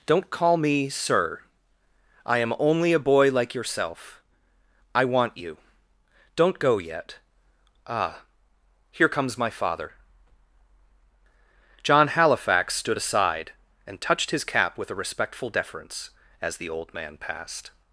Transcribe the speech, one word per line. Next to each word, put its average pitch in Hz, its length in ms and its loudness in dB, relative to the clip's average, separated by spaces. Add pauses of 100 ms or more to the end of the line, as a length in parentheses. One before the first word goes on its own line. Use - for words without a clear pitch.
"Don't - 240 2
call 170 280 2
me 143 320 0
'sir'; 87 520 -2 (840)
I 120 140 2
am 117 200 0
only 165 340 2
a 165 60 2
boy 139 320 6
like 123 220 -2
yourself. - 680 -8 (720)
I 127 120 6
want 123 320 0
you; 85 200 -12 (760)
don't 180 240 2
go 123 180 2
yet. 82 420 -10 (680)
Ah! 107 360 -4 (680)
here - 180 2
comes 131 280 -2
my 120 120 -2
father!" 85 440 -6 (1900)
John 147 260 6
Halifax 120 680 2
stood 110 240 -4
aside, 87 560 0 (340)
and 98 140 -14
touched - 300 -2
his 151 120 -4
cap 95 340 0
with 104 140 -8
a 98 40 -6
respectful 107 540 -6
deference, - 600 -8 (320)
as 82 160 -6
the 85 120 -10
old 80 240 -8
man 76 240 -12
passed. - 540 -12 (220)